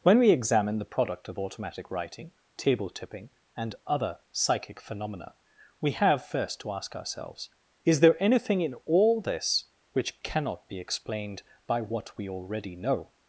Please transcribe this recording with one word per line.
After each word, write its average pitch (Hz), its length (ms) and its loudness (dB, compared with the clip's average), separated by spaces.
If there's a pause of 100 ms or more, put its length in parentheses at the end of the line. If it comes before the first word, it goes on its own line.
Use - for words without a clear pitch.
When 202 140 8
we 240 140 8
examine 110 480 4
the 104 60 -4
product - 440 -2
of 92 80 -8
automatic 95 540 -8
writing, 90 400 -8 (260)
table 107 320 0
tipping, 101 400 -12 (260)
and 117 200 -4 (100)
other 117 320 -2 (140)
psychic - 480 -4
phenomena, 104 560 -10 (440)
we 147 120 0
have 151 340 2
first - 360 -4
to 107 100 -6
ask - 240 -8
ourselves, - 540 -10 (340)
Is 160 160 4
there 160 180 8
anything 208 440 2
in 135 140 -2 (100)
all 214 340 4
this - 460 -2 (260)
which - 300 -4
cannot 139 480 -4
be 95 100 -8
explained 104 600 -8 (260)
by 120 140 0
what 107 340 -6
we 98 140 -6
already 92 460 -6
know? 92 340 -2 (180)